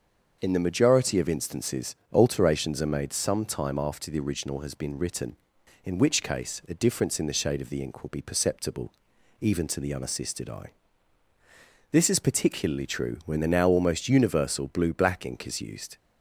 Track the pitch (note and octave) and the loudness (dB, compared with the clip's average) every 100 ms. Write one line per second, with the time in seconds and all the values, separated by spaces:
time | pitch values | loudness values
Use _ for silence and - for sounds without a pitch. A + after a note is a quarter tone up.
0 | _ _ _ _ F#2+ F2+ F2 - A#2+ C3 | _ _ _ _ 0 2 0 4 6 6
1 | B2+ F#2+ D#2+ D2+ - C#2 - C2 A#1+ - | 4 0 2 -2 -4 -6 -6 -6 -8 -14
2 | _ - A#2 - F2 D#2 D#2+ C#2+ D#2 D2 | _ 6 6 6 4 4 -2 -2 -2 -2
3 | C#2+ - - G#2 G#2 - C#2+ C#2 D2 C#2+ | -4 -4 -2 -2 -2 -4 -4 -2 -4 -6
4 | - D2+ C#2 C#2 C#2 C#2 D2 - D2+ C#2+ | -6 -4 -4 -6 -6 -8 -8 -8 -8 -4
5 | F2 - B1 - _ _ _ _ - F2+ | -4 -4 -8 -10 _ _ _ _ -6 0
6 | D3 - - B1+ B1+ - - E2 A#2+ - | 2 2 -2 -6 -6 -12 -12 0 0 2
7 | F#2+ - D#2 C#2 D2 C#2+ B1+ C#2 C2+ - | -2 -2 -2 -2 -2 -4 -4 -6 -8 -10
8 | - D2 - - F2+ - - - A#1+ _ | -10 -8 -6 0 0 0 -6 -6 -10 _
9 | _ _ _ _ A2 F2 D2+ - C#2+ C#2 | _ _ _ _ 0 0 -2 -4 -4 -6
10 | C2 - C2 - B1 G#1 G1+ _ _ _ | -6 -6 -6 -8 -10 -10 -14 _ _ _
11 | _ _ _ _ _ - - _ _ D#3 | _ _ _ _ _ -20 -20 _ _ 4
12 | E3+ F#3+ - - - - F2 C#2 C2+ - | 4 2 2 2 0 0 -2 -2 -4 -4
13 | A#1+ A#1+ - D#2 D#2 F2 F2+ F2+ F2 D#2+ | -4 -4 -4 0 2 4 6 6 4 0
14 | - C3+ A2 D#2+ C#2 - C#2 F2+ E2+ D#2 | 4 4 6 2 0 -2 -4 0 0 4
15 | F#2 F2+ - B1 C2 - A1 G1+ - - | 2 2 -10 -10 -10 -8 -10 -12 -14 -18
16 | _ _ | _ _